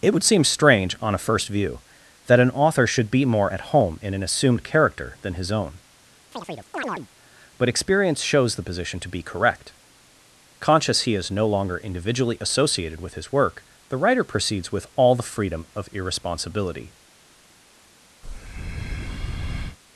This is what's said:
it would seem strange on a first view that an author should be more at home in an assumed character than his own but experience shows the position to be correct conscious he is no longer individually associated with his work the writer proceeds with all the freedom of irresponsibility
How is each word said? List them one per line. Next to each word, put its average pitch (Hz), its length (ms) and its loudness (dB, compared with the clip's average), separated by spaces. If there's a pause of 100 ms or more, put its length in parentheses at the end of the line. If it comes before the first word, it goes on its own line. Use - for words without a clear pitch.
it - 140 4
would 175 100 2
seem 185 220 6
strange 104 560 4
on 107 120 0
a 92 40 0
first 107 320 -2
view 98 320 -4 (460)
that 123 120 8
an 123 120 6
author 139 360 4
should 110 220 0
be 135 160 2
more 104 260 4
at - 220 -6
home 95 320 4
in 98 100 -4
an 98 80 -2
assumed 120 420 2
character 123 600 0
than 95 100 -6
his 90 180 -6
own 87 280 -4 (1800)
but 123 80 4
experience 190 540 0
shows 127 340 2
the 95 80 -8
position 90 380 -8
to - 80 -12
be 87 140 -8
correct - 500 0 (880)
conscious 151 400 2
he 113 140 0
is 92 160 -4
no 107 180 0
longer 98 300 -2
individually 107 600 -4
associated 82 600 -2
with 87 140 -12
his - 180 -10
work 131 320 0 (240)
the 135 80 -6
writer 220 260 2
proceeds - 480 -4
with 98 240 -6
all 127 200 6
the 120 80 -4
freedom 85 520 -6
of 101 160 -8
irresponsibility 90 1040 -6 (3000)